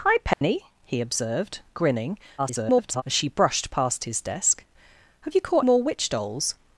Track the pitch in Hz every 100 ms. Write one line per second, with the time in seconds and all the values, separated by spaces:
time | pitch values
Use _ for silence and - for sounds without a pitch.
0 | 392 466 - - 147 330 _ _ _ 123
1 | 120 - 113 120 208 - _ - 165 120
2 | 123 208 - - 135 123 110 247 - -
3 | 135 - 147 - 175 - - - 127 -
4 | - 110 - 170 - - _ _ - _
5 | _ _ - 370 - 339 254 247 254 -
6 | - 117 104 117 - - _